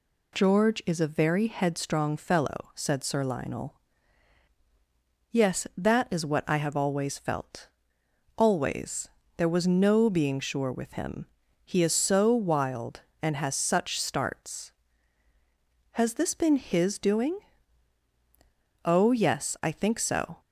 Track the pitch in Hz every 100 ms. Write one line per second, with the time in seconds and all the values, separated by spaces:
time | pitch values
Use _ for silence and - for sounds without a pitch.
0 | _ _ _ - 190 202 220 220 - 165
1 | 156 156 160 180 220 - 180 165 - 156
2 | 151 151 - 175 135 - - - - 135
3 | - 143 135 123 - 120 135 _ _ _
4 | _ _ _ _ _ _ _ _ _ _
5 | _ _ _ 226 202 175 - - 196 233
6 | - 170 151 147 - 151 147 143 143 143
7 | 139 - - 90 - - - _ _ _
8 | _ _ _ - 226 180 135 - - -
9 | - _ _ - 165 175 180 180 202 220
10 | 226 175 143 135 - 143 135 131 127 -
11 | - - 160 _ _ _ _ 185 165 -
12 | - 196 214 240 190 151 135 123 120 -
13 | _ _ 156 143 147 - - 185 - -
14 | - 147 123 - - - - _ _ _
15 | _ _ _ _ _ _ _ _ _ -
16 | 233 - 349 - 320 277 - 175 185 -
17 | 202 208 269 392 _ _ _ _ _ _
18 | _ _ _ _ _ _ _ _ - 175
19 | 220 247 170 135 - - 160 160 202 226
20 | - 80 - 170 _